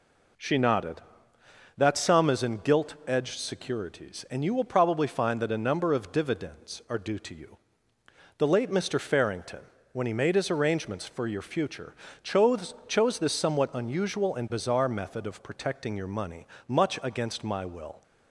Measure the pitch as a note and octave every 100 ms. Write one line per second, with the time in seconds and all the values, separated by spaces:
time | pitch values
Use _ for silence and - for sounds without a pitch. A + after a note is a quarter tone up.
0 | _ _ _ _ - C#3+ B2 G#2 E2 E2
1 | - - _ _ - - - - C#3 D3
2 | - E3+ D#3 B2+ B2 A2 C3+ D3 D3+ -
3 | - B2+ B2+ - - - - A#2+ F2 -
4 | - - - B2+ D#3 B3+ B3 F#3+ E3+ D#3+
5 | D3 - A#2 A#2 A2 A2 A#2 D#3+ F3 C#3
6 | G2 D#3 D3+ A2 D#2+ D2 - - - A#2
7 | G#2 G#2 - E2+ C#2 - _ _ _ _
8 | _ _ - _ D3 F#3 A#3+ F#3 - C#3
9 | - C#3+ A#2 F2+ - - - _ _ B2+
10 | A#2+ A2 D3+ F#3+ F3+ D#3+ D3 E3 - F#2
11 | - - A#2 G2+ - E3+ D3 - - -
12 | - - - F#3+ A3+ B3 F3+ - - -
13 | A#3+ - D#3 - D#3 D3 C3+ B2+ A#2 D3+
14 | G3 G#3 F#3+ B2 A#2 A#2 B2 B2 C3 G#2+
15 | F#2 A2+ G2+ - - - E3+ - A#2 G2+
16 | F#2+ G#2 F#2 E2 - - - C3+ F#3+ -
17 | C3 A#2 A#2 - A2 G2 F2+ F2 D#2 -
18 | _ _ _